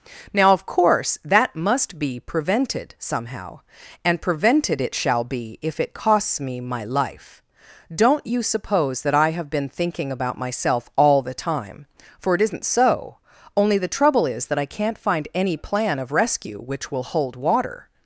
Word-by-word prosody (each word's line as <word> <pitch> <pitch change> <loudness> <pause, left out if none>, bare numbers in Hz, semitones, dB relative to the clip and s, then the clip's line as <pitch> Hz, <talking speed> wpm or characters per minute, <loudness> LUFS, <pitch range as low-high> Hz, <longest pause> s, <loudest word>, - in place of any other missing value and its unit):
Now, 195 -1 +7
of 185 - -1
course, 175 -1 +3
that 195 +6 +4
must 195 - 0
be 135 -4 -3
prevented 190 - -2
somehow, - - -7 0.4
and 175 -1 +2
prevented 210 - +2
it 125 - -3
shall 120 -1 +1
be 120 -3 -8
if 155 0 -5
it - - -2
costs 210 -4 +2
me 130 -3 -6
my 125 -2 -6
life. 130 +3 -4 0.5
Don't 245 - +4
you 240 +2 -1
suppose 195 - 0
that 145 -1 0
I 155 +2 +5
have 165 -2 -6
been 145 -2 -3
thinking 175 -2 -4
about 125 -1 -4
myself 125 -1 -2
all 145 -1 +6
the 130 0 -8
time, 155 -1 -6 0.3
for 185 - 0
it 175 - +1
isn't 215 -6 0
so, 250 +2 +2 0.4
only 205 0 +4
the 180 -2 -3
trouble 285 -2 +4
is - - -4
that 145 -1 -1
I 145 - -1
can't 215 +9 -4
find 160 -7 -1
any 185 -2 0
plan 205 -1 -1
of 130 +1 -8
rescue 155 - 0
which 135 +6 -8
will 130 -2 -3
hold 140 -5 -3
water." 250 - -1
160 Hz, 175 wpm, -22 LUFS, 135-205 Hz, 0.5 s, Now